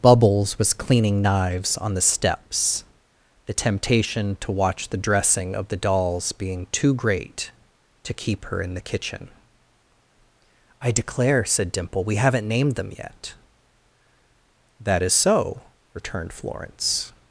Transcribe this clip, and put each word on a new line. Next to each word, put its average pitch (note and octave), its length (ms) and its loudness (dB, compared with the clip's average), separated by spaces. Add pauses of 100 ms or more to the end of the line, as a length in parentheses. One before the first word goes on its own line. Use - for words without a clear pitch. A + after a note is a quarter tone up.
Bubbles G#2+ 560 6
was - 160 2
cleaning G#2 480 2
knives F#2 560 0
on G#2 160 -4
the F#2 80 -2
steps, - 840 0 (640)
the A2 80 -6
temptation G#2 840 0
to - 120 -8
watch F#2+ 380 -2
the G#2+ 80 -4
dressing G2 560 0
of G2+ 140 -6
the - 80 -4
dolls F#2 560 0
being F#2 400 -6
too C#3 240 2
great - 560 -4 (520)
to - 100 -8
keep - 320 -4
her F#2 180 -6
in F2+ 100 -6
the F2+ 160 -10
kitchen. - 400 -8 (1500)
"I B2+ 80 0
declare," B2 560 2
said F#2 260 0
Dimple, F2+ 320 -4
"we G#2 120 -2
haven't A#2+ 320 2
named B2 280 2
them G2 220 -6
yet." - 380 -14 (1400)
"That F#2+ 240 0
is F#2 100 2
so," - 480 2 (320)
returned - 400 -8
Florence. - 800 -8 (180)